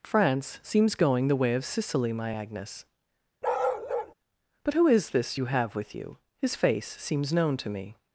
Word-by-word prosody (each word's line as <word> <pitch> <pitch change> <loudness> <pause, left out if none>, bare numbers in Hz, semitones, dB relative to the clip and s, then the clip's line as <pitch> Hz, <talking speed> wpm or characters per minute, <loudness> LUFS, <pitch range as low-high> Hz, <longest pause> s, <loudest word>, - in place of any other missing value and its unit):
France 140 -11 +1
seems 215 -1 +3
going 135 -6 +3
the 145 - +4
way 130 -3 +2
of 125 +1 -1
Sicily, 145 - -1
my 115 0 -4
Agnes. 105 -1 -9 1.8
But 290 - 0
who 340 +1 +6
is 230 -8 +5
this 125 +3 -1
you 130 -2 -2
have 120 -4 -1
with 105 0 -7
you? - - -11 0.2
His - - -1
face - - 0
seems 145 +1 -2
known 160 -6 +2
to 110 - -6
me." 100 +2 -8
130 Hz, 170 wpm, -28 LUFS, 115-170 Hz, 1.8 s, who